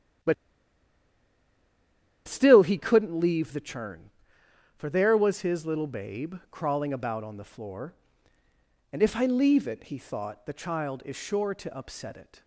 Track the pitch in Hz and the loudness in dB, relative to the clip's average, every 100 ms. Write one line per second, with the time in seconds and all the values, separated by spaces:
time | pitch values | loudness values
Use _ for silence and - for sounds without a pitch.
0 | _ _ - 156 _ _ _ _ _ _ | _ _ -2 -2 _ _ _ _ _ _
1 | _ _ _ _ _ _ _ _ _ _ | _ _ _ _ _ _ _ _ _ _
2 | _ _ - - 269 233 160 190 - 226 | _ _ -16 4 10 10 8 0 4 2
3 | 202 165 170 165 156 143 - 131 107 85 | 2 0 0 0 -4 -8 -10 -10 -10 -12
4 | 98 _ _ _ _ _ _ _ 147 175 | -18 _ _ _ _ _ _ _ -4 2
5 | 202 220 208 190 175 175 156 156 151 117 | 4 4 2 0 -4 -4 -2 -4 -4 -6
6 | 104 104 160 180 _ - 156 143 147 131 | -8 -8 -8 -10 _ -6 -4 -2 -2 -4
7 | 120 113 107 104 101 - 104 95 147 _ | -4 -6 -8 -12 -16 -12 -12 -10 -12 _
8 | _ _ _ _ _ _ _ _ _ 143 | _ _ _ _ _ _ _ _ _ 0
9 | 214 220 254 247 277 285 120 110 - 135 | 0 2 0 4 4 4 2 -8 -10 -12
10 | - 113 104 107 - 143 175 165 143 135 | -8 -8 -8 -10 -12 -10 -6 -4 -4 -8
11 | 139 131 - 202 208 190 170 135 - - | -10 -12 -6 -2 -2 -6 -10 -12 -14 -14
12 | 110 87 - - | -14 -14 -20 -20